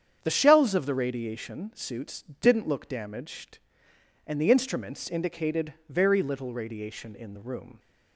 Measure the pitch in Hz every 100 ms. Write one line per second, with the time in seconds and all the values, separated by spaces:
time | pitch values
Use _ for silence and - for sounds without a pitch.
0 | _ _ 165 - 277 311 254 185 135 131
1 | 123 120 117 110 - 113 208 - - 120
2 | 147 - - 139 233 226 160 139 - 123
3 | 107 107 156 - - - _ _ _ _
4 | _ _ - 151 160 254 - 147 98 143
5 | - 170 165 - 156 160 156 - - 139
6 | 196 196 143 131 131 120 113 107 107 -
7 | 117 104 113 101 113 120 98 - _ _
8 | _